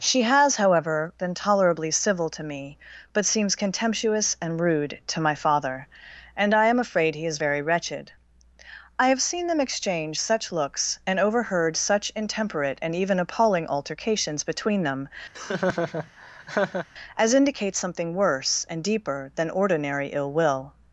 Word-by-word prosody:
She 255 -2 +4
has, 275 +3 +6
however, 165 -5 +2
been 180 -1 -4
tolerably 175 -6 +2
civil 170 -3 +1
to 155 - -10
me, 145 -1 -11 0.3
but 210 0 +2
seems 200 0 +3
contemptuous 215 +1 0
and 165 -1 -4
rude 160 -4 0
to 165 - -3
my 155 -1 +2
father, 140 -3 -1 0.5
and 205 +2 +3
I 215 0 +6
am 235 +2 +4
afraid 170 -9 +1
he 155 +2 -6
is 160 -2 -3
very 145 -1 0
wretched, 165 +3 -2 0.8
I 255 +2 +4
have 265 -1 +3
seen 350 +3 0
them 330 -3 0
exchange 165 - -2
such 225 -3 -1
looks, 145 -4 -1
and 190 -1 0
overheard 195 -7 +1
such 205 +4 +1
intemperate 205 -10 -3
and 165 0 -4
even 195 +2 0
appalling 180 -1 +1
altercations 155 - -2
between 200 +4 -1
them, 135 -2 -3 2.1
as 225 +3 +3
indicate 270 -9 +2
something 175 -2 -4
worse 185 -9 +1
and 165 -2 -8
deeper 140 -11 -3
than 165 -1 -1
ordinary 150 -7 0
ill 140 0 -4
will. 140 -4 0
175 Hz, 145 wpm, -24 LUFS, 155-210 Hz, 2.1 s, has